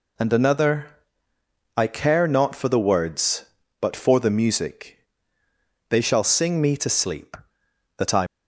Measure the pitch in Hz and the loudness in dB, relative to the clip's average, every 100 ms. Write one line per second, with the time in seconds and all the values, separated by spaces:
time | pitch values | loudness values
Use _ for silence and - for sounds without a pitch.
0 | _ _ 113 117 135 143 151 147 143 _ | _ _ 0 2 2 2 0 -2 -8 _
1 | _ _ _ _ _ _ _ - 113 - | _ _ _ _ _ _ _ -2 -2 0
2 | 147 160 170 139 139 - 131 123 98 92 | 0 2 2 2 0 -2 0 2 2 2
3 | 82 78 - - - _ _ _ 104 - | 0 -4 -4 -6 -10 _ _ _ -6 -2
4 | - 127 117 107 113 - 78 - - _ | 2 2 2 0 0 -2 -6 -10 -20 _
5 | _ _ _ _ _ _ _ _ _ 117 | _ _ _ _ _ _ _ _ _ -2
6 | - 117 101 - 170 170 147 143 - - | 2 0 0 0 0 0 0 0 -2 -2
7 | - 78 - - _ _ _ _ _ - | -4 -6 -12 -20 _ _ _ _ _ -6
8 | 95 101 90 _ | 0 0 0 _